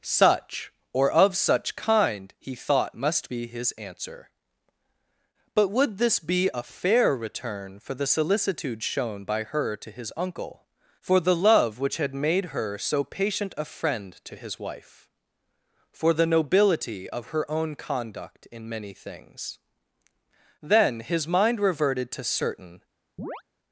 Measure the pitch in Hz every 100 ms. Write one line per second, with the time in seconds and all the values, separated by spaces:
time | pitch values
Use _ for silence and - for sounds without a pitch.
0 | - - 185 110 - - - _ _ 131
1 | 135 160 196 180 - 123 - - - 220
2 | 160 104 95 _ - 123 - 135 107 -
3 | 139 - - 120 117 120 123 - 104 90
4 | - 80 - _ _ _ _ _ _ _
5 | _ _ _ _ _ - 196 214 277 196
6 | 233 - 151 180 185 123 - - 180 233
7 | 208 131 110 - 123 101 98 98 - 131
8 | 139 - 156 202 - 170 139 110 - -
9 | 120 101 98 107 110 156 123 107 - 117
10 | 113 - 185 - 85 - _ _ _ _
11 | - 185 165 170 202 220 120 110 135 -
12 | 143 139 147 180 180 139 110 101 - 143
13 | 139 - 202 - 196 - 151 - 156 117
14 | 98 - - 101 117 - 101 - - -
15 | _ _ _ _ _ _ _ _ _ -
16 | 160 156 165 165 147 185 208 170 - 101
17 | 92 120 117 156 - 156 160 147 - 135
18 | 117 98 87 _ - 117 113 113 104 98
19 | 101 87 60 - - - _ _ _ _
20 | _ _ _ _ _ _ 151 214 170 117
21 | 110 170 147 175 220 233 202 151 143 127
22 | 127 - 123 - 135 - 90 90 _ _
23 | _ - 285 807 _ _ _